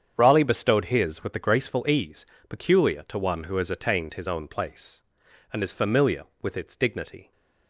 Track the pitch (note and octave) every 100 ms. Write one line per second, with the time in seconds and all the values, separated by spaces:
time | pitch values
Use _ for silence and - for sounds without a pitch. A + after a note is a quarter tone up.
0 | _ - A#2+ D#3 C#3 A#2 - G#2+ F#2 B2
1 | E2+ D#2 - - - A#2 - B2+ C#3+ D3
2 | D#2 - - _ _ - - F#3 C3 D2+
3 | - G#2 F#2+ E2+ D#2+ F#2+ F2 F#2 - F#2+
4 | D#2+ - F2+ E2+ D2+ - E2+ - - -
5 | _ _ _ _ _ A2 F#2+ - G#2 B2
6 | C#3 C#2+ D#2 _ G2+ F#2+ - - B2 G2
7 | D#2 F2+ - _ _ _